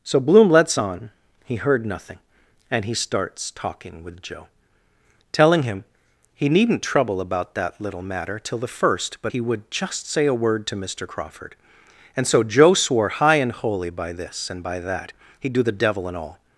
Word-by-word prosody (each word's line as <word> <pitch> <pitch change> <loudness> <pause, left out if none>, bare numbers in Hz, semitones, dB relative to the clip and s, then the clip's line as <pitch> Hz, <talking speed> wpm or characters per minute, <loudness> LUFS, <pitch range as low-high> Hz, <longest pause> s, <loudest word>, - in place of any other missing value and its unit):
So 145 - +2
Bloom 215 - +8
lets 165 -1 +6
on 105 -2 -5 0.3
he 125 - -5
heard 130 -3 +1
nothing 90 -6 -10 0.5
and - - -1
he - - -5
starts - - -3
talking 80 - -11
with 90 +1 -16
Joe, - - -13 0.8
telling 160 +1 +6
him 100 -6 -6 0.5
he 145 - 0
needn't 200 +6 +3
trouble 130 -10 0
about 90 -1 -5
that 85 - -5
little 100 -4 -8
matter 95 +2 -7
till - - -6
the - - -6
first - - -1
but - - -6
he 125 - -4
would 115 -2 -5
just 190 0 -5
say 155 -2 +1
a 140 - +2
word 110 -3 -1
to - - -3
Mister 95 -2 -8
Crawford. - - -12 0.6
And 130 -1 -1
so 115 - +5
Joe 145 - +7
swore 110 - +2
high 155 +6 +5
and 125 -5 0
holy 90 -6 -4
by 85 -1 -8
this 90 - -8
and 90 -1 -11
by 90 0 -6
that 95 0 -7 0.3
he'd 135 - -5
do 125 0 +2
the 115 - 0
devil 105 -3 -1
and 90 0 -8
all. 80 -2 -12
110 Hz, 190 wpm, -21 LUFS, 95-140 Hz, 0.8 s, Bloom